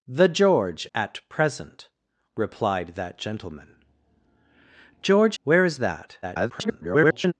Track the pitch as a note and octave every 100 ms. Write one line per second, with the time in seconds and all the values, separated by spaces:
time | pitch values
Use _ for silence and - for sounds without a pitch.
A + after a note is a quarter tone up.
0 | - B2+ F#3 E3 G3 D3+ F#2+ D#2 - A#2
1 | G#2 - _ - D#3 - D2+ - - _
2 | _ _ _ - G#2 - G#2+ F#2 F2 F2
3 | F2+ - A2 G#2+ F#2 D#2 C#2+ _ _ _
4 | _ _ _ _ _ _ _ _ _ _
5 | - G3 A3 - - E3+ F3+ C#3 G#2+ D#2
6 | - - F2+ F#2 - - A3 - E2+ C#3+
7 | D#3 - F3+